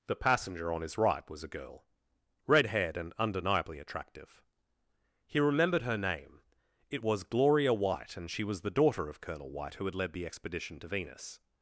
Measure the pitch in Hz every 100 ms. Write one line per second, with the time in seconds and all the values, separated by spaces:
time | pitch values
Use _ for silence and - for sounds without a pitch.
0 | - 104 135 123 - 85 85 82 80 -
1 | 110 71 - 78 78 73 67 65 _ _
2 | _ _ _ _ - 151 117 110 87 87
3 | 82 - 110 92 92 95 82 73 71 87
4 | - - - - _ _ _ _ _ _
5 | _ _ _ 151 147 143 175 175 120 107
6 | 95 78 69 - _ _ _ _ _ 139
7 | 113 104 92 117 143 147 139 110 98 76
8 | - - 85 - 104 95 101 95 151 107
9 | 76 76 - 78 69 71 71 - 95 95
10 | 90 85 85 - 87 85 - 78 82 98
11 | 82 - - - _ _